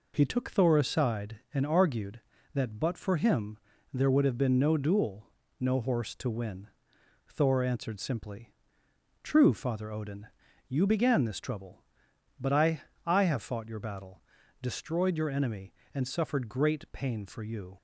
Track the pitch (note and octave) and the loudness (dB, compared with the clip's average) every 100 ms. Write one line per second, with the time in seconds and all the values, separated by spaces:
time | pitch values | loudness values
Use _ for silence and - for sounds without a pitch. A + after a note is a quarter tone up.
0 | _ - C#3+ B3 - - F3 D3+ C3+ - | _ 0 2 0 -2 2 4 4 2 0
1 | C3 G#2+ G#2 A2 _ C#3 D3 E3 F#3 A#2 | 0 0 -6 -12 _ -2 2 4 2 0
2 | G2 A2 _ _ _ C#3 B2 G#2+ D#3+ F3 | -6 -10 _ _ _ -4 -4 -2 -4 -2
3 | - E3+ A3 C3+ G#2 G#2+ _ _ _ B2+ | -2 2 2 2 -2 -10 _ _ _ 0
4 | C3+ C3+ C#3 A#2+ C3+ B2+ D3 D#3+ C#3 G3+ | 2 4 2 2 2 4 4 2 2 2
5 | A#2+ G2 - _ _ _ C3 C3 A#2 A#2+ | 0 -6 -20 _ _ _ -2 0 0 -2
6 | A2+ - B2+ A2+ A2+ F#2 G#2 _ _ _ | -4 -6 -4 -2 -4 -6 -12 _ _ _
7 | _ _ _ - C#3 C3 B2+ B2 - G#2+ | _ _ _ 0 2 2 0 -2 -4 -8
8 | - A#2+ G#2+ G2+ A2+ _ _ _ _ _ | -4 -6 -6 -14 -16 _ _ _ _ _
9 | _ _ - D4+ A#3 A2+ B2+ G#2+ G#2+ G#2+ | _ _ 2 6 6 4 -4 -6 -6 -6
10 | G#2 G2+ G#2+ _ _ _ _ C3+ G3 G#3+ | -8 -10 -14 _ _ _ _ 0 2 4
11 | B3 A3 A#2 - - G#2 F#2 - _ _ | 4 4 2 -2 -6 -6 -8 -20 _ _
12 | _ _ _ _ B2+ C#3+ D#3+ D#3+ - _ | _ _ _ _ 0 2 2 0 -10 _
13 | - F#3+ F#3 C3 - A#2 A2 A2 G#2+ G2 | 0 2 2 0 -2 -6 -4 -8 -6 -8
14 | F#2+ F#2+ _ _ _ _ B2 - - E3 | -12 -18 _ _ _ _ -6 -6 -4 0
15 | F#3 D#3+ D#3 C#3 C3 G#2 F#2+ _ _ C#3 | 0 0 -2 0 -2 -2 -10 _ _ -4
16 | B2+ - D#3+ C#3+ A#2 B2 D3+ D3+ - - | -4 -2 -2 -2 -4 0 0 0 -8 -6
17 | C3+ A2 G2 - A2 A2+ F#2 F#2+ | -4 -4 -6 -10 -8 -8 -8 -14